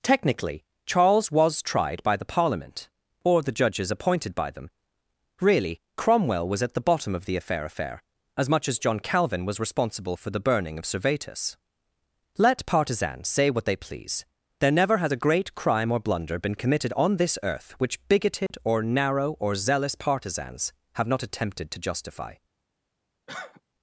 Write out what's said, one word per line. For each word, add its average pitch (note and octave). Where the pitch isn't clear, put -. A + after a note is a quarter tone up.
Technically, A#2+
Charles G3
was D#3
tried E2
by G#2
the -
Parliament, A2
or F3
the C#3
judges G#2+
appointed D3+
by D2
them; C#2+
really, C3
Cromwell A#2+
was G2+
at B2
the B2
bottom D#3
of F2+
the F2+
affair E2
affair, D2
as C3
much D#3
as B2
John A2
Calvin A2
was G2
responsible G#2+
for -
the G2+
burning F#2+
of E2
Servetus, -
let A#3+
partisans G#2+
say C#3+
what A#2
they G2
please. -
There C#3
never F#3
has D#3+
a B2
great D3+
crime A2+
or A#2+
blunder E2+
been G2+
committed B2
on F#3
this E3+
earth -
which -
bigoted, -
or A2+
narrow, C#3
or G2+
zealous C3+
partisans E2+
have A2+
not B2+
attempted G2+
to -
justify. D#2+